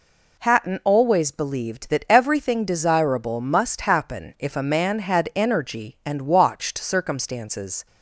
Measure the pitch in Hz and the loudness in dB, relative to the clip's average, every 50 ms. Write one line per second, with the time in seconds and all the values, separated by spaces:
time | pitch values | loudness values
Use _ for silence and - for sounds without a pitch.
0 | _ _ _ _ _ _ _ _ - 233 240 - - 180 185 - _ 196 196 220 | _ _ _ _ _ _ _ _ 2 2 2 2 2 0 -6 -2 _ 4 4 4
1 | 254 233 214 175 156 139 _ - 151 139 139 131 117 113 110 120 - - 151 151 | 4 4 4 2 2 0 _ -4 -4 -4 -2 -4 -4 -6 -8 -10 -4 -2 -2 -2
2 | - - 208 247 240 277 302 294 - - 233 226 220 180 180 160 156 170 160 160 | 2 6 6 6 6 4 -2 0 0 -2 -2 -2 -2 -2 -2 0 2 2 2 4
3 | 160 143 131 123 117 117 117 117 123 135 151 185 226 - - - - 214 185 156 | 2 2 0 -2 -2 -4 -4 -4 -2 0 0 0 0 0 -6 -6 0 0 0 0
4 | - - 127 95 78 90 - _ - 139 - 143 135 139 151 160 175 190 208 220 | 0 -4 -12 -12 -12 -14 -12 _ -8 -6 -4 -4 -2 0 0 0 0 0 -2 -4
5 | 196 185 190 170 160 - _ 190 214 240 233 175 131 - - 113 107 110 - _ | -2 0 0 0 0 0 _ -2 0 0 0 -2 -2 -6 -10 -10 -12 -12 -16 _
6 | _ 147 147 143 131 139 170 185 165 120 107 _ - - - - - - - 185 | _ -6 -6 -6 -2 2 4 6 6 4 2 _ -10 -10 -10 -10 -6 -2 -4 -2
7 | - - 143 135 - - 127 120 110 107 - 107 98 95 - - - _ _ _ | -2 -4 -6 -6 -6 -8 -8 -8 -8 -8 -8 -8 -8 -8 -10 -12 -14 _ _ _